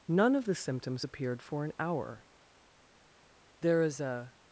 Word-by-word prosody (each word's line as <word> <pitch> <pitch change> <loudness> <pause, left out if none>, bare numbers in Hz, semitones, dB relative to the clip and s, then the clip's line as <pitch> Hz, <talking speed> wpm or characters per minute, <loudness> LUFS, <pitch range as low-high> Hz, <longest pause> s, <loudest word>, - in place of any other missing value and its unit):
None 205 +10 +7
of 270 -5 0
the 190 -3 +2
symptoms 130 -3 -3
appeared 125 -4 -4
for 150 -1 -4
an 155 - -4
hour. 165 -3 -4 1.3
There 170 -1 +5
is 155 -3 +1
a 125 -3 -5
150 Hz, 145 wpm, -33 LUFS, 130-170 Hz, 1.3 s, None